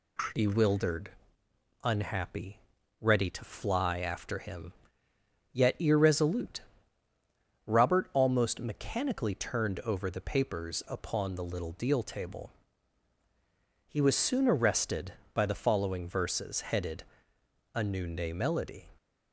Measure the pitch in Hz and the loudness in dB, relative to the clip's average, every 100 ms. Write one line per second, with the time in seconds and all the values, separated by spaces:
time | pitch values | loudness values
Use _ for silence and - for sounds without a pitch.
0 | _ - - - 107 101 107 101 95 82 | _ -8 -6 0 2 4 4 4 0 -2
1 | 98 - _ _ _ _ _ _ 120 107 | -8 -18 _ _ _ _ _ _ -2 0
2 | 101 98 87 - 95 - _ _ _ _ | -2 -4 -4 -8 -10 -14 _ _ _ _
3 | 110 107 92 - - - 101 92 92 87 | 2 4 2 -6 -14 -8 0 2 0 -2
4 | 87 85 - 95 - 90 85 - _ _ | -4 -6 -8 -8 -8 -10 -12 -16 _ _
5 | _ _ _ _ _ 123 127 - 165 151 | _ _ _ _ _ 2 2 4 4 6
6 | 156 147 156 226 - - - _ _ _ | 6 6 2 0 -6 -12 -16 _ _ _
7 | _ _ _ _ _ _ - 113 131 185 | _ _ _ _ _ _ 2 4 6 4
8 | - 139 131 127 117 - 113 - - 226 | 2 2 4 4 2 0 -6 -6 -6 -4
9 | 285 - 107 95 - 120 107 92 113 95 | -4 -2 -2 -4 -4 -2 0 -2 -2 -2
10 | 95 95 - 135 135 85 82 - - - | -2 -4 -2 0 0 -4 -6 -8 -8 -10
11 | - 110 98 92 87 87 85 85 123 139 | -4 -4 -2 -4 -6 -6 -6 -4 -2 0
12 | - 104 92 87 - _ _ _ _ _ | -2 -8 -8 -8 -12 _ _ _ _ _
13 | _ _ _ _ _ _ _ _ _ 151 | _ _ _ _ _ _ _ _ _ 2
14 | 139 - - 254 262 147 113 - - 85 | 4 4 0 2 4 4 4 2 -2 -4
15 | 90 - - - 104 98 - 104 98 90 | -6 -14 -6 -2 0 0 2 2 0 -2
16 | 87 95 87 - 95 - - 107 85 80 | -4 -2 -2 -4 -6 -8 -2 -2 -2 -8
17 | - _ _ _ _ _ _ 117 107 95 | -14 _ _ _ _ _ _ -4 -2 -2
18 | 87 82 85 85 123 165 - - - - | -2 -4 -4 -2 -2 -2 -4 -10 -18 -20
19 | _ _ _ | _ _ _